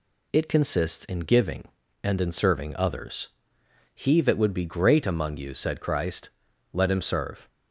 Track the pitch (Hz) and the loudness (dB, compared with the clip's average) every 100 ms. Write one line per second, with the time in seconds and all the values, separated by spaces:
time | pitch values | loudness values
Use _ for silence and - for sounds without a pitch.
0 | _ _ _ 156 156 151 143 90 82 - | _ _ _ 0 4 2 4 2 0 -2
1 | - 90 82 120 90 69 - _ _ _ | -4 -6 4 4 4 -6 -14 _ _ _
2 | 101 98 87 - 98 78 73 - 92 - | -2 0 0 2 2 2 -4 -2 -2 -4
3 | - - - _ _ _ _ _ _ _ | -10 -10 -12 _ _ _ _ _ _ _
4 | 135 165 127 101 107 90 85 85 98 151 | 2 2 4 2 0 0 -4 2 4 4
5 | 101 82 78 73 69 67 78 73 - 76 | 2 -2 -2 -4 -8 -6 -6 -4 -4 -2
6 | 87 - - _ _ _ _ 90 92 95 | -2 -6 -10 _ _ _ _ 0 0 0
7 | - 82 71 78 - _ _ | 0 -2 -4 -12 -20 _ _